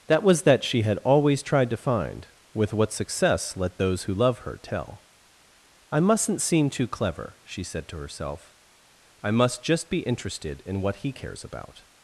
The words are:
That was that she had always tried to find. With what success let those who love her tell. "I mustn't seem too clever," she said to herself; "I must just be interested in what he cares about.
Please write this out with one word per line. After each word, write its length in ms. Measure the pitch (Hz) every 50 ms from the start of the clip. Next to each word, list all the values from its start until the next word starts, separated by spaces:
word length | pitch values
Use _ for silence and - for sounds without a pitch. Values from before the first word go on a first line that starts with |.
| _
That 160 | - 156 156 214
was 200 | 196 180 151 -
that 200 | 151 131 113 -
she 180 | - - 120
had 160 | 107 110 104 -
always 420 | - 127 135 151 143 147 143 135 -
tried 260 | - 156 139 131 117
to 80 | 117
find. 500 | - - 139 123 104 76 58 50 55 92 - _ _ _ _ _
With 200 | 110 107 - -
what 180 | 104 110 -
success 640 | - - 101 - - - 190 170 104 87 - - -
let 220 | 95 92 90 -
those 260 | - 98 92 92 90 -
who 100 | - 95
love 260 | 95 120 127 117 -
her 180 | - - -
tell. 460 | - - - - 90 62 - - - _ _ _ _ _ _ _ _ _ _ _ _ _ _ _ _ _ _
"I 80 | 156 151
mustn't 420 | 175 202 226 214 - - 196 -
seem 280 | - - 175 160 147 139
too 180 | - - 127
clever," 500 | - - - 117 92 76 - - - - _ _
she 200 | - - 101 90
said 240 | - - 82 73 -
to 80 | -
herself; 580 | 78 71 71 - - 80 71 73 76 - - _ _ _ _ _ _ _ _ _ _ _ _ _ _ -
"I 80 | 104
must 320 | 107 117 123 123 - - -
just 280 | - 165 165 - -
be 100 | 190 170
interested 640 | - 120 123 - - - - - - 78 71 69 -
in 160 | 92 98 98
what 140 | 95 98 101
he 160 | - - 139
cares 320 | 127 - - 62 50 - -
about. 400 | - - 58 50 - - - - _ _ _